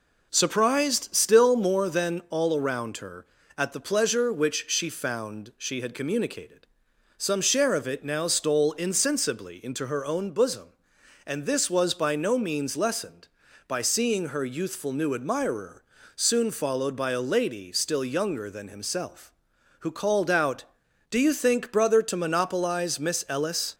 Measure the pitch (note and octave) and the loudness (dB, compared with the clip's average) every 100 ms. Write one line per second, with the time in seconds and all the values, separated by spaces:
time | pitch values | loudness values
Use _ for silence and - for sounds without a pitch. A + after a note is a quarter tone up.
0 | _ _ _ - E3+ G3+ A3+ C#4 D4 A#3+ | _ _ _ 0 2 2 2 4 0 -2
1 | - - - A3 B3 B3 F#3 F#3+ F#3+ E3 | 0 0 6 8 8 4 4 2 2 0
2 | F3 E3+ - D#3+ E3 D3+ C3+ B2 A#2 - | 0 -4 -4 0 2 2 0 -2 -4 -8
3 | G2 F2+ - _ _ - C#3 C#3+ - G3+ | -12 -14 -18 _ _ -4 -4 -4 -2 2
4 | A3 A#3 A#3+ F3 D3+ - - - E3 - | 2 2 0 2 0 0 -2 -4 -2 -6
5 | C3 A#2 A2 G#2+ G#2+ _ - C3 B2 A#2+ | -4 -4 -6 -10 -14 _ -8 -6 -6 -6
6 | C#3 A3+ E3 - E2+ - _ _ _ _ | -2 -2 -2 -8 -16 -20 _ _ _ _
7 | _ _ - G3 - C4 C#4 E3+ B2+ C#3+ | _ _ -2 0 2 4 4 2 -2 -6
8 | C#3+ D3+ E3+ - D#3+ D3+ D3+ D#3+ F3 F#3 | -4 -4 0 0 2 4 2 0 -2 0
9 | C#4 D4 - A2+ F#2 F2+ A#2 B2+ B2+ C#3+ | 0 0 -2 -4 -10 -12 -10 -8 -4 -4
10 | C#3 E3 G3 D3+ B3 - E2+ _ _ _ | -2 -4 -2 2 2 0 -12 _ _ _
11 | - - - C#3+ D3 C#4+ - F3+ F3+ - | -20 -18 -8 -4 0 0 2 2 2 0
12 | D3+ D3+ F3 B3+ G3 D3 C#3 D3 A3 A3 | 0 0 0 0 0 -2 -4 -2 -2 -2
13 | F2+ E2+ - _ _ - _ B2+ A2+ - | -8 -16 -20 _ _ -20 _ -2 0 0
14 | A#3+ G#3 D#3+ C#3+ B2+ C3 F#3 - C#3 C3+ | 2 0 -2 -4 -4 -4 -6 -4 -4 -2
15 | D#3 B2 C#3 C4+ B3 A2+ F2+ - _ _ | -2 -2 -2 -2 -2 -4 -8 -18 _ _
16 | - - - A#3 A3+ - C#3+ C3 C3+ C3 | -20 -2 2 2 0 -2 -2 0 -2 -2
17 | C3 B2+ B2+ A3 A3 A2 F2+ - - D3 | -2 0 2 0 0 -6 -6 -4 -2 -2
18 | C3 D3 G#3 C3+ G#2 G2+ G2+ G2+ G#2 F3+ | 0 -2 -2 -4 -6 -10 -12 -10 -6 -6
19 | D3+ - - _ _ _ _ _ D#3+ D#3 | -6 -12 -20 _ _ _ _ _ -4 0
20 | G3+ G#3 E3+ F3 D3 A#2+ - _ _ _ | 2 2 4 4 2 -2 -12 _ _ _
21 | _ A3+ D4 C#4 B3 A#3+ - G#3 A3 A3 | _ 2 2 4 2 2 2 2 6 4
22 | A3 F3+ E3 E3 F#3 F3+ F3 F3 F3 C#3+ | 4 -2 2 2 2 0 0 0 -2 -2
23 | D#3 E3+ - C#3 D#3 E3 - | -2 -2 -4 -2 -2 -2 -4